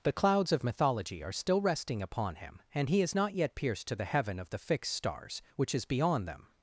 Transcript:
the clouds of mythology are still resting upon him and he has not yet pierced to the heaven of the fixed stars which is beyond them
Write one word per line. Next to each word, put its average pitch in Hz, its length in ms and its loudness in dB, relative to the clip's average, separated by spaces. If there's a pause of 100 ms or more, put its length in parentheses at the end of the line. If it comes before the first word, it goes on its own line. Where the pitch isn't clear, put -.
the 147 100 2
clouds 196 380 4
of 151 120 2
mythology 113 600 0
are 85 80 -6
still 190 300 2
resting 151 400 0
upon 95 360 -4
him - 260 -16 (100)
and 143 160 0
he 196 120 4
has 175 120 0
not 196 220 0
yet 165 180 0
pierced 120 320 -2
to 113 120 -4
the 101 80 -2
heaven 107 340 0
of 92 100 -10
the 107 80 -6
fixed - 380 -2
stars - 480 -6 (140)
which - 180 0
is 110 100 -2
beyond 135 440 0
them 69 180 -12 (160)